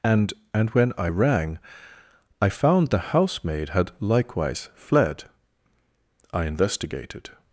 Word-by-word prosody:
And 110 -2 +3 0.2
and 110 +1 +1
when 120 +1 +4
I 85 - -2
rang, 85 - +1 0.8
I 100 - +5
found 155 - +3
the - - -1
housemaid 85 - 0
had 90 0 0
likewise 100 - -1
fled. - - +1 1.1
I 90 -2 -1
investigated. 75 0 -3
100 Hz, 110 wpm, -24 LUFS, 80-120 Hz, 1.1 s, I